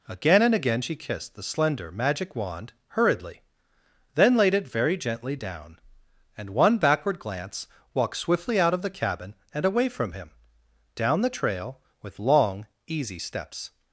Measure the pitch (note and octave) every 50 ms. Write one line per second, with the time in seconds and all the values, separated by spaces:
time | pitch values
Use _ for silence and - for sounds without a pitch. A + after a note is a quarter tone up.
0 | _ - F#2 - - D3+ F3+ G#3 A3+ A#3+ A#3 G3 C3+ B2 A2+ A#2+ B2 - D#3+ -
1 | - - A2 E2 - - _ G2+ - - - - D#3 D#3 D3 A2+ F2 E2 E2+ G2+
2 | A#2+ C#3 D3+ - F#3 F#3 - A#2+ G#2 F#2 E2+ E2+ E2+ - _ _ _ _ - A3
3 | A#3 G3+ C3+ F#2 E2+ E2+ E2+ - _ _ _ _ _ _ _ _ _ _ _ _
4 | _ _ _ C#3 F#3 B3 B3+ A#3 G#3 F#3+ F3+ G3+ F3 B2+ - A2+ A#2+ D3+ F#3 F#3
5 | - B2 A2+ A#2 A#2 B2+ C#3+ C3 A2 F#2+ F2+ D#2+ D2+ D#2+ D#2+ _ _ - - -
6 | _ _ _ _ _ _ _ - G#2 G2 F#2+ A#2 D3+ G#3 A#3 G#3 E3 C#3+ D3 D3+
7 | - G3+ F#3 - - A2 F#2+ F2+ F2+ G2 - - - _ _ _ _ _ _ C3+
8 | A#2+ - - - - - E3+ E3+ - - A#3 G3 F3 E3+ F3 F3+ F#3 G3 F#3+ -
9 | - G2+ F2+ E2 F2+ G2 G#2+ _ _ _ - D3 D#3+ F#3+ G3 A#3 C4 B3 - -
10 | A#2+ F#2+ D#2 G2 E2+ - _ _ _ _ _ _ _ _ _ _ _ _ _ -
11 | A2+ A#2 C#3+ F#3 A3+ B3 B3 - - A#2 G2 F2+ F#2 A#2 C3+ _ _ _ _ _
12 | - G2+ - - G#2 B2 D3 D3+ A#2+ G2+ F#2+ G2+ G#2 _ _ _ _ - D#3+ D#3
13 | C3+ G#2 F#2+ E2 - - - F#2 D#2+ - - - - - _ _ _ _